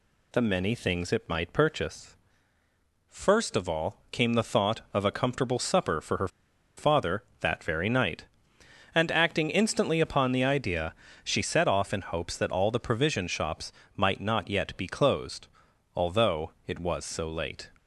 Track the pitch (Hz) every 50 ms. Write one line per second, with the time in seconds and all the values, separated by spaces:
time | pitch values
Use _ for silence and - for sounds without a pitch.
0 | _ _ _ _ _ _ - 123 120 107 95 92 92 101 117 - - - 90 87
1 | 87 - - 107 - - 82 80 85 - - - 151 156 - - 78 73 - -
2 | - - - _ _ _ _ _ _ _ _ _ _ _ _ _ _ _ _ _
3 | _ _ - - - - 202 226 220 - - 110 90 90 80 78 80 95 - _
4 | _ _ - - 123 117 117 117 110 - - 117 101 101 113 - - _ - 104
5 | 98 101 - - - 127 120 - 135 117 127 120 - - - 185 - - 85 76
6 | - - 101 - 98 90 _ _ _ _ _ _ _ _ _ - - 147 151 139
7 | - 85 87 - - _ - _ - 82 82 - - - 80 80 87 107 123 131
8 | 120 87 - - - _ _ _ _ _ _ _ - - - - - - - 165
9 | 165 165 - 160 170 165 - 175 156 156 - 180 220 214 - - 202 151 165 160
10 | 160 - - 143 131 127 127 127 131 135 139 143 123 104 85 82 80 82 - -
11 | - - - - _ - - 107 98 - - 151 175 156 101 98 98 - - 98
12 | - - - 85 85 - - - 107 - - 92 95 110 117 117 - - 117 110
13 | 143 156 - 107 90 85 - - 90 78 78 - - - _ - - _ _ -
14 | 98 98 95 - 98 104 113 107 - - 101 95 90 - - - 95 87 - -
15 | 147 135 101 71 64 - - - - _ _ - _ _ _ _ _ _ _ 90
16 | 90 87 87 113 117 104 82 78 80 - _ _ _ - 90 87 87 87 80 71
17 | - - - - 82 80 80 80 76 62 - - - - - _ _